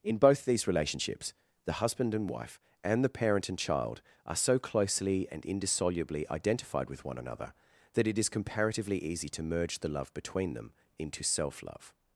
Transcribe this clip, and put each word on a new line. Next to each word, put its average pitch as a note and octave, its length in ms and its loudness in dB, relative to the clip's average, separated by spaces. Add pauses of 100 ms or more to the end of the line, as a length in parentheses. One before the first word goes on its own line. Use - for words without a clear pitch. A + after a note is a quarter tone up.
In A2 140 0
both C#3 280 8
these B2 200 2
relationships, - 640 0 (340)
the E2 80 0
husband A#2 420 0
and G#2+ 120 0
wife A#1 320 -8 (240)
and A#2 220 4
the B2+ 40 2
parent G#2 400 2
and F#2+ 100 -4
child A#1 420 0 (240)
are E2 100 -4
so C3 220 4
closely G2 720 2
and D#2 160 -10
indissolubly F2 840 0
identified D#2 600 -2
with C2+ 160 -12
one B1+ 140 -6
another B1 340 -8 (400)
that A2+ 140 2
it G#2 100 0
is A2 100 2
comparatively G#2+ 720 0
easy E2 320 -4
to D#2+ 140 -8
merge E2 360 -2
the D#2 100 -2
love C#2+ 260 -4
between F#2 400 -4
them A1+ 180 -12 (240)
into D2+ 240 -8
self D2+ 400 -2
love. - 320 -16 (220)